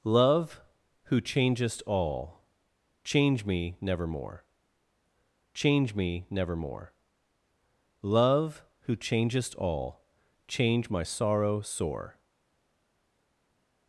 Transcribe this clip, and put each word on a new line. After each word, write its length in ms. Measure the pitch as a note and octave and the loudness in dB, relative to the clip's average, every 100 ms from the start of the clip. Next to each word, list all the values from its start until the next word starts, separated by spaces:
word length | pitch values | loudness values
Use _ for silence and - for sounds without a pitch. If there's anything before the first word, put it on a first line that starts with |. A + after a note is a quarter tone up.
Love, 580 | A2 A#2 B2+ D#3+ D#3+ - - _ _ _ | 4 4 6 4 0 -12 -20 _ _ _
who 160 | - B2 | 0 0
changest 640 | - C#3+ B2+ A#2+ A#2+ - | 0 2 2 2 -2 -4
all, 580 | - G2 E2 C2 D2+ - _ _ _ _ _ _ | -2 0 0 -2 -8 -16 _ _ _ _ _ _
change 420 | - D3 C#3+ C3 | 0 2 4 2
me 320 | G#2 F2+ E2+ F2 | 0 -2 -2 -4
nevermore 680 | G2 F2 E2+ D2+ G#1+ - _ _ _ _ _ _ _ _ _ _ _ | -4 -2 -2 -4 -8 -14 _ _ _ _ _ _ _ _ _ _ _
change 420 | - D3 C#3+ C3 | 0 2 4 2
me 320 | G#2 F2+ F2 F2+ | 0 -2 -2 -4
nevermore! 680 | G2 F2 E2 D2+ G#1 - _ _ _ _ _ _ _ _ _ _ _ | -4 -2 -4 -6 -10 -14 _ _ _ _ _ _ _ _ _ _ _
"Love, 640 | G2+ A2 B2 C#3+ D#3 D3+ - _ | 0 4 4 2 0 -8 -20 _
who 120 | - A2+ | -4 -4
changest 580 | - A2+ A#2 B2+ A#2+ - | 0 0 2 0 -4 -4
all, 500 | F#2 D2+ B1+ - _ _ _ _ - | -2 -2 -6 -10 _ _ _ _ -10
change 420 | - A#2 A#2+ A2+ | 0 2 2 0
my 140 | F2+ | -4
sorrow 580 | E2 - G#2+ G#2 G#2 G#2 | -4 -2 0 2 2 -2
sore!" 580 | G#2 - E2 A#1 - - _ _ _ _ _ _ _ _ _ _ _ _ _ _ _ _ | -4 -4 -4 -4 -10 -18 _ _ _ _ _ _ _ _ _ _ _ _ _ _ _ _